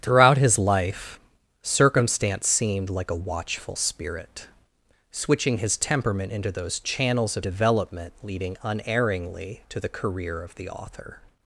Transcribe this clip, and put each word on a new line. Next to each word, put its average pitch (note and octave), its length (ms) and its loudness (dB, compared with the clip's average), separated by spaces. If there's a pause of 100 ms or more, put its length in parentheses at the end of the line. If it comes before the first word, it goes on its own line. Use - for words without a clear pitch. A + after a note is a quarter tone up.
Throughout B2+ 380 8
his C3 180 6
life, G2 600 0 (420)
circumstance A#2+ 840 2
seemed G2 420 0
like F#2+ 220 -4
a F2 40 -2
watchful E2+ 640 -6
spirit, - 720 -6 (640)
switching C3+ 460 0
his G#2 180 0
temperament G#2 560 0
into G#2 200 -4
those F2 280 -6
channels B2 560 0
of G2 80 -4
development F#2+ 720 0 (100)
leading F#2+ 420 -6
unerringly G#2 1040 -2
to - 100 -6
the F2+ 80 -6
career F2 560 -4
of - 120 -16
the F2+ 120 -10
author. - 540 -14 (240)